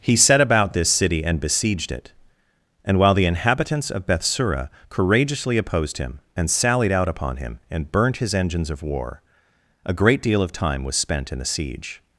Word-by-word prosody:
He 120 - +2
set 135 +5 +8
about 110 -7 +3
this 85 -1 +1
city, 85 -3 +3
and 85 -1 -1
besieged 80 +3 -1
it. - - -11 0.7
And 95 -1 +1
while 100 +1 +6
the 95 -2 +2
inhabitants 135 - -1
of 95 -1 -8
Bethsura 70 -6 -1 0.2
courageously 125 +5 +1
opposed 80 -8 -3
him, 65 +2 -9 0.2
and 85 -2 -2
sallied 120 +3 +3
out 90 -2 +1
upon 70 -5 -6
him, - - -11
and 80 -3 -7
burnt 120 +6 +2
his 115 -6 -3
engines 85 -4 -2
of 75 -3 -8
war, 70 -5 -8 0.6
a 95 - -4
great 110 +9 +3
deal 105 -4 +1
of 90 -2 -3
time 75 -9 -4
was 65 - -4
spent 70 -3 -2
in - - -7
the 65 - -9
siege. - - -6
90 Hz, 185 wpm, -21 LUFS, 80-115 Hz, 0.7 s, set